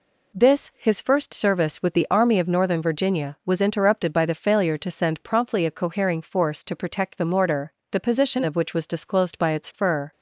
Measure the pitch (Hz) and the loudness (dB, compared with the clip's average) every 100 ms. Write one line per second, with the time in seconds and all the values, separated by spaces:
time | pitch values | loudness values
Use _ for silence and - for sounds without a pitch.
0 | _ _ _ 185 247 285 - _ - 208 | _ _ _ 4 4 4 -2 _ -2 0
1 | - 285 - - 208 180 156 - 175 175 | 0 0 0 0 0 2 0 0 0 0
2 | - 202 240 208 170 175 185 165 165 156 | 0 2 4 2 2 0 2 0 -2 0
3 | 190 180 143 143 - 185 202 214 196 214 | 0 -2 -4 -8 -4 0 0 2 2 2
4 | 165 165 160 160 208 214 170 156 180 - | 0 0 0 0 0 2 2 -2 -6 -2
5 | 170 160 - 226 247 202 160 - 175 185 | -2 -2 -2 -2 0 -2 -2 -2 -4 -2
6 | 196 165 - 190 160 151 - 165 175 - | -2 -2 -4 -2 0 -2 -8 -8 -6 -4
7 | 190 - 165 185 185 147 147 _ _ 190 | -6 -2 -2 0 0 -2 -6 _ _ -4
8 | - 240 277 254 165 160 165 165 - 165 | 0 0 0 0 -2 -2 -2 -4 -4 -8
9 | - 190 180 - 165 156 - - 190 151 | -2 0 -2 -2 -2 -2 -6 -4 -2 -2
10 | 143 _ | -6 _